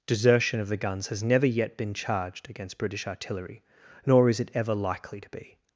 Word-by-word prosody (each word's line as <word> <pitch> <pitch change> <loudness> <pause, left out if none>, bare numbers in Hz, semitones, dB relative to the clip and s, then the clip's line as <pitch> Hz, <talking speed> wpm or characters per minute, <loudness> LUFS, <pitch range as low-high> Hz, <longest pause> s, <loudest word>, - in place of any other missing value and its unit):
Desertion 120 0 +4
of 105 - -4
the 105 +1 -3
guns 95 0 -4
has 110 -2 -6
never 125 +4 +4
yet 115 -3 -1
been 105 -5 -6
charged 95 -3 -5
against 95 -2 -12
British 100 -1 -5
artillery, 95 -1 -9 0.4
nor 125 -2 +7
is 115 - 0
it 120 - -4
ever 115 -2 -1
likely 95 -3 -5
to - - -20
be. - - -16
110 Hz, 200 wpm, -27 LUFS, 100-120 Hz, 0.4 s, nor